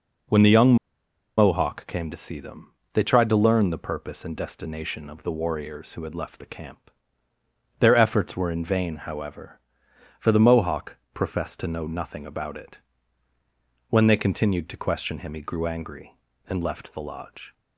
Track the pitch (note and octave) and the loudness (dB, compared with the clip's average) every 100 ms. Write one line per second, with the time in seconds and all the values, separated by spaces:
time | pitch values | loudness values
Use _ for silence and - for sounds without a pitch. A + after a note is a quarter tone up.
0 | _ _ _ G#2+ G#2 A2 B2+ A#2+ _ _ | _ _ _ 6 8 8 8 4 _ _
1 | _ _ _ - G#2 F2 D2+ - - F2+ | _ _ _ 2 4 4 -2 -4 -8 -8
2 | D#2+ D#2+ - D2+ D2+ D2+ - _ _ - | -6 -10 -10 -12 -12 -16 -20 _ _ -2
3 | G2+ B2 A2+ G#2+ A2 A2+ G2 D#2+ - D#2+ | 4 4 4 4 4 4 2 0 -6 -8
4 | - - E2+ D#2+ D#2 - D#2+ D#2+ D#2 - | -8 -10 -10 -6 -8 -8 -10 -8 -8 -10
5 | D2 D2+ F2 D#2+ E2 D#2 D2+ D2+ - - | -12 -8 -8 -4 -4 -4 -6 -12 -12 -10
6 | D#2+ E2 D#2 - - - D2+ - _ _ | -10 -8 -10 -12 -18 -14 -16 -18 _ _
7 | _ _ _ _ _ _ _ _ A#2 A#2+ | _ _ _ _ _ _ _ _ 4 6
8 | A2 A2 F2+ - F2+ E2+ E2 F#2 F2 D2+ | 4 2 -2 -4 -4 -4 -2 -2 -2 -8
9 | - D2+ D2 D2+ D#2+ - _ _ _ _ | -10 -8 -10 -14 -20 -20 _ _ _ _
10 | _ _ - G#2+ A2+ B2 F2 D2+ - - | _ _ 2 6 6 6 4 -4 -8 -20
11 | _ - D#2+ E2+ D#2 - F2 E2 D#2+ E2+ | _ -6 -4 -4 -6 -8 -6 -6 -6 -8
12 | D#2+ D#2 D2 E2 D2+ D2 - - _ _ | -8 -10 -10 -10 -10 -12 -16 -20 _ _
13 | _ _ _ _ _ _ _ _ _ A2+ | _ _ _ _ _ _ _ _ _ 2
14 | A2 G#2+ G2+ - G#2+ F2+ D#2+ - - E2 | 4 4 2 0 0 0 -4 -6 -4 -4
15 | - D#2+ E2 D2+ D2 E2+ E2 E2 D#2 C#2 | -6 -8 -8 -10 -8 -4 -4 -6 -10 -14
16 | - _ _ _ - F#2 E2 D2+ - - | -20 _ _ _ -8 -4 -4 -8 -12 -12
17 | D2 C#2 - - - _ _ | -10 -12 -16 -20 -20 _ _